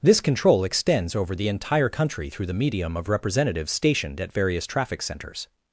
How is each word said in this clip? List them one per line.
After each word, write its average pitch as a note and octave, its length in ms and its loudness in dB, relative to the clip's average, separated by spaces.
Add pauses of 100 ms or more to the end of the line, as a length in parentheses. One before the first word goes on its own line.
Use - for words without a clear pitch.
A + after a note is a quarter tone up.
This G3 160 8
control C3 440 4
extends F#2+ 520 0
over F#2+ 200 -2
the G#2 120 -2
entire B2 400 0
country A#2 440 -2
through - 180 -4
the F2+ 140 -2
medium F2+ 360 -2
of E2+ 120 -6
representatives G2+ 640 0
stationed E2 480 0
at F2+ 100 -6
various F#2 340 0
traffic - 380 -4
centers. - 460 -10 (240)